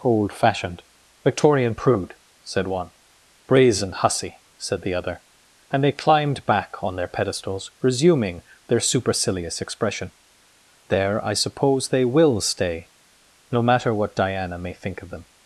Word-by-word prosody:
"Old 110 -6 +2
fashioned, 95 -6 0 0.4
Victorian 130 -7 +3
prude!" 105 -9 0 0.3
said 95 -1 -3
one. 90 -2 -5 0.6
"Brazen 120 -8 +5
hussy!" - - -1 0.2
said - - -5
the - - -4
other. 90 - -5 0.5
And 140 0 0
they 145 - +5
climbed 150 -2 +2
back - - -1
on 100 -2 -4
their 90 -1 -4
Pedestals, 95 0 -5
resuming 130 - +3 0.2
their - - +2
supercilious 85 -3 0
expression. - - -4 0.8
There 100 +3 0
I 105 - -1
suppose 135 +5 +1
they 130 -2 +2
will 140 - +4
stay, 85 -1 -2 0.6
no 120 - +1
matter 120 0 +3
what 105 -1 -3
Diana 95 -2 -2
may 90 0 -9
think - - -10
of - - -17
them. - - -14
105 Hz, 140 wpm, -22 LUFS, 95-130 Hz, 0.8 s, Brazen